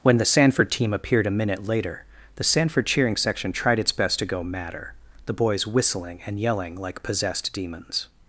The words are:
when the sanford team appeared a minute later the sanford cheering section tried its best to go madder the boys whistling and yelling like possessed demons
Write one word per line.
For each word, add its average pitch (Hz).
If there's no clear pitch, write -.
when 123
the 113
sanford 135
team 107
appeared 104
a 101
minute 104
later 101
the -
sanford 156
cheering 120
section 101
tried 117
its 104
best -
to 104
go 92
madder 87
the 113
boys 104
whistling 92
and 101
yelling 98
like 92
possessed -
demons 87